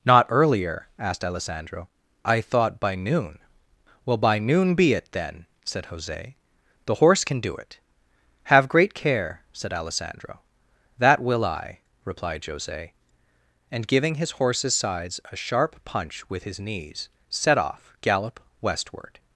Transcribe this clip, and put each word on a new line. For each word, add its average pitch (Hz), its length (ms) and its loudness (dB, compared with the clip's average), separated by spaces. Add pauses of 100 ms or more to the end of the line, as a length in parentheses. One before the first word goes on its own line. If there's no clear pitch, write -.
"Not 123 260 8
earlier?" 110 580 2 (100)
asked 95 260 -4
Alessandro. 87 640 -8 (380)
"I 113 160 2
thought 113 380 0
by 98 160 -2
noon." 92 420 -4 (680)
"Well, 120 140 0
by 107 220 2
noon 175 340 2
be 160 200 4
it, - 180 -4
then," 80 340 -8 (180)
said - 220 -8
Jose. 85 500 -10 (520)
"The 110 80 2
horse 180 280 6
can 135 160 -2
do 92 160 -4
it." - 220 -18 (680)
"Have 135 220 8
great 170 280 4
care!" 110 480 -2 (100)
said 92 200 -8
Alessandro. - 680 -8 (560)
"That 135 240 6
will 120 240 0
I," 80 360 -6 (220)
replied 85 420 -8
Jose; 80 480 -10 (760)
and 120 180 -6
giving 143 280 2
his 156 160 -4
horse's 123 420 -2
sides 90 460 -4 (120)
a - 40 -14
sharp - 500 -4
punch - 460 -8
with 92 140 -8
his 98 140 -10
knees, 98 500 -10 (200)
set 147 300 2
off - 420 -8
gallop 104 380 -2 (200)
westward. - 600 -6 (160)